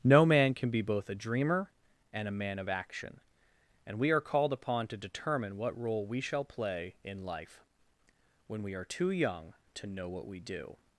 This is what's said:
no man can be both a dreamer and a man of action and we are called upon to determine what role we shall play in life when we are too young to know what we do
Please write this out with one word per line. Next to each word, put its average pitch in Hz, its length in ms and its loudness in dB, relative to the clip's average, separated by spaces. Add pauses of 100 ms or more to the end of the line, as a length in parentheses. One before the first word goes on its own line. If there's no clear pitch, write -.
no 143 220 10
man 139 300 6
can 123 160 -2
be 113 100 2
both 101 300 -2
a 104 40 -4
dreamer 143 560 -2 (440)
and 107 120 -4
a 101 140 -4
man 98 180 -2
of 95 120 -6
action - 500 -6 (680)
and 107 140 -8
we 147 120 2
are 151 100 4
called 143 320 2
upon 120 340 -2
to 113 100 -8
determine 104 600 -4
what 117 200 -4
role 110 280 -2
we 120 160 -4
shall 143 240 -4
play 92 580 -6
in 98 220 -8
life 80 400 -10 (840)
when 107 160 -6
we 98 100 -6
are 92 120 -6
too 185 260 -2
young 92 440 -2 (180)
to - 140 -12
know 92 200 -6
what 90 180 -8
we 95 140 -10
do 85 380 -10 (200)